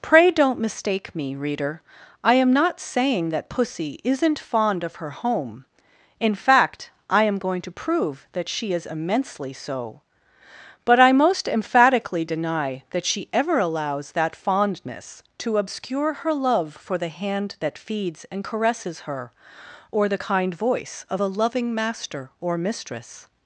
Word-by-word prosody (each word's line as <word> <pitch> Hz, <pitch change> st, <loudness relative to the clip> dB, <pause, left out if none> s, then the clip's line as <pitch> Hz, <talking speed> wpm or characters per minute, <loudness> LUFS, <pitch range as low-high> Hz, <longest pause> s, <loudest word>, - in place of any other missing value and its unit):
Pray 330 Hz, +3 st, +9 dB
don't 285 Hz, -7 st, +3 dB
mistake 205 Hz, -3 st, -3 dB
me, 135 Hz, -4 st, -5 dB
reader, 145 Hz, +2 st, -4 dB, 0.4 s
I 230 Hz, -, +7 dB
am 255 Hz, 0 st, +5 dB
not 315 Hz, +7 st, +3 dB
saying 250 Hz, -10 st, 0 dB
that 155 Hz, -2 st, -4 dB
pussy 170 Hz, -, -3 dB
isn't 285 Hz, +5 st, +2 dB
fond 215 Hz, -6 st, 0 dB
of 170 Hz, -, -6 dB
her 155 Hz, -3 st, -8 dB
home, 140 Hz, -, -4 dB, 0.5 s
in 220 Hz, -2 st, +2 dB
fact 265 Hz, +5 st, +4 dB, 0.2 s
I 205 Hz, +3 st, +6 dB
am 210 Hz, -2 st, +1 dB
going 185 Hz, -1 st, -3 dB
to 185 Hz, -, -11 dB
prove 175 Hz, -, -3 dB
that 175 Hz, -2 st, -4 dB
she 215 Hz, -6 st, -2 dB
is 170 Hz, -1 st, -3 dB
immensely 160 Hz, -, -3 dB
so; 125 Hz, -4 st, -8 dB, 0.8 s
but 240 Hz, +1 st, +7 dB
I 255 Hz, 0 st, +11 dB
most 340 Hz, +8 st, +4 dB
emphatically 230 Hz, -6 st, +4 dB
deny, 160 Hz, -5 st, -3 dB
that 180 Hz, -1 st, -4 dB
she 200 Hz, -, -1 dB
ever 285 Hz, +9 st, +2 dB
allows 150 Hz, -5 st, -2 dB
that 160 Hz, -1 st, 0 dB
fondness, 195 Hz, -1 st, -2 dB, 0.2 s
to 220 Hz, -3 st, -1 dB
obscure 270 Hz, +9 st, -3 dB
her 320 Hz, +2 st, -2 dB
love 250 Hz, -, 0 dB
for 180 Hz, +4 st, -5 dB
the 175 Hz, -1 st, -4 dB
hand 200 Hz, +4 st, -4 dB
that 150 Hz, -2 st, -4 dB
feeds 195 Hz, -7 st, -6 dB
and 195 Hz, +1 st, -6 dB
caresses 225 Hz, -5 st, -2 dB
her, 130 Hz, -5 st, -8 dB, 0.6 s
or 205 Hz, -1 st, +2 dB
the 200 Hz, -, 0 dB
kind 185 Hz, -2 st, -1 dB
voice 235 Hz, +8 st, -3 dB
of 190 Hz, +2 st, -3 dB
a 200 Hz, -, +1 dB
loving 235 Hz, +4 st, -1 dB
master 220 Hz, -, -4 dB
or 175 Hz, 0 st, -2 dB
mistress. 190 Hz, +7 st, -7 dB
200 Hz, 155 wpm, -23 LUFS, 160-240 Hz, 0.8 s, I